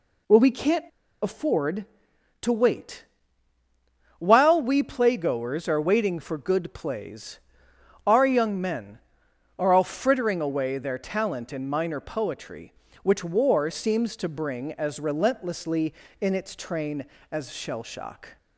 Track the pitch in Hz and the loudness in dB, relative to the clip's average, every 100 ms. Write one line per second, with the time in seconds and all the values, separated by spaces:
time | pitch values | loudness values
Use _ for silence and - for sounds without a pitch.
0 | _ _ _ 214 254 240 285 330 - _ | _ _ _ 6 6 2 0 0 -2 _
1 | _ _ 202 - 302 180 143 190 196 _ | _ _ -8 -4 0 0 0 -4 -10 _
2 | _ _ _ _ 233 226 240 139 - - | _ _ _ _ -4 2 2 2 -10 -20
3 | _ _ _ _ _ _ _ _ _ _ | _ _ _ _ _ _ _ _ _ _
4 | _ _ 170 233 302 339 233 226 - - | _ _ 6 8 8 4 2 0 0 2
5 | 240 214 160 120 120 147 170 156 156 220 | 2 2 -2 -2 -2 -4 -2 0 2 2
6 | 208 170 - 156 156 185 170 - 160 117 | 2 -4 -6 -6 0 -2 -2 -10 -8 -8
7 | 95 110 - - _ _ _ _ _ - | -10 -14 -16 -20 _ _ _ _ _ -6
8 | - 233 269 247 226 196 185 139 101 107 | 2 4 4 2 2 -2 -4 -6 -10 -20
9 | _ _ _ _ _ - 185 185 180 - | _ _ _ _ _ -2 4 4 4 -2
10 | 262 262 226 180 147 139 131 135 135 127 | 2 2 2 -2 -2 -2 -2 -2 -4 -8
11 | - 208 220 131 117 139 135 147 165 147 | -6 -4 -2 -4 -8 -8 -4 -2 -2 -6
12 | - 214 202 135 - 78 - _ _ - | -6 -4 -4 -6 -12 -16 -16 _ _ -4
13 | 190 196 175 180 277 170 151 - 220 220 | 0 0 0 2 4 4 2 -2 0 0
14 | 233 - 170 147 151 123 143 - 151 143 | 0 -4 -6 -4 -4 -4 -8 -4 -6 -4
15 | 151 147 208 262 180 170 165 165 160 - | -4 0 0 0 -8 -8 -4 -2 -2 -6
16 | - _ 196 190 - - - 165 151 147 | -20 _ -2 -2 -6 -16 -8 -6 -4 -6
17 | 139 _ _ 156 131 - - 117 - - | -10 _ _ -8 -8 -12 -8 -8 -10 -12
18 | - - - - _ | -12 -14 -20 -20 _